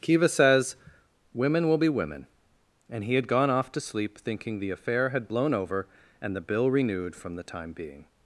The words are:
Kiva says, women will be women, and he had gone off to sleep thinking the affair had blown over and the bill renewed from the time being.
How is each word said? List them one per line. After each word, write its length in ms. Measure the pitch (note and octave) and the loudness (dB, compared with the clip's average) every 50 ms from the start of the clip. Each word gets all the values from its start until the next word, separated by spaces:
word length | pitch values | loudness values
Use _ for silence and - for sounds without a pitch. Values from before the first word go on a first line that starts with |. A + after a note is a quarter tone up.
Kiva 260 | - - E3 D#3+ E3+ | 4 4 4 6 4
says, 480 | D#3 - - C#3+ C3+ C3+ C3+ B2 - - - - - - _ _ _ _ _ _ _ - | 4 6 6 6 8 8 6 4 0 -8 -12 -20 -20 -20 _ _ _ _ _ _ _ -4
women 340 | A#2 B2+ C#3+ D#3 E3 E3+ | -2 0 2 2 2 2
will 100 | D#3+ D#3+ | 2 2
be 120 | D3+ D#3+ D#3+ | 4 2 2
women, 380 | C#3+ A2 E2 D2+ D2+ C#2 C2 _ _ _ _ _ _ _ _ _ _ _ _ - | 2 0 -2 -4 -6 -12 -14 _ _ _ _ _ _ _ _ _ _ _ _ -10
and 140 | A#2 A2+ G2+ | -8 -8 -2
he 100 | A2+ B2+ | 0 0
had 140 | C3 B2 | 0 2
gone 220 | - A#2+ B2 C#3 C#3 | 2 2 2 4 4
off 220 | B2+ C3 C3 - | 2 0 0 -2
to 80 | - A2+ | -6 -8
sleep 380 | - - - G#2+ G#2+ G2+ - | -8 -4 -4 -4 -4 -4 -6
thinking 420 | - _ B2 A2 G2+ - A#2 A2 G2+ | -8 _ -6 -6 -6 -6 -8 -6 -4
the 120 | G2 G2 | -4 -6
affair 380 | F#2 - - - A#2 B2 C3 C3 | -6 -6 -4 -2 0 0 0 0
had 180 | C3+ C3 A2 | -2 -4 -4
blown 260 | - G#2+ A#2+ C3+ D#3 C3+ | -2 -2 0 0 2 0
over 340 | G2+ F#2+ F2 F#2+ G2 F#2+ _ - - - _ _ _ | 0 -2 -2 -4 -4 -4 _ -18 -20 -20 _ _ _
and 140 | - G#2 F#2+ | -8 -6 -6
the 60 | F#2+ | -6
bill 280 | E2 - G#2+ A2 B2 C3 | -4 -2 0 2 2 2
renewed 460 | C3 C#3 C3+ A2+ G2 F#2 F2+ F2+ E2 | 2 2 0 0 -2 -2 -4 -6 -10
from 200 | - - F#2 F2 | -10 -12 -10 -10
the 80 | F2+ F2 | -10 -10
time 280 | - - F2 E2 E2 D#2+ | -10 -12 -10 -10 -10 -10
being. 320 | - E2 D2+ C#2+ C#2+ C#2+ _ _ _ _ | -12 -12 -12 -12 -18 -20 _ _ _ _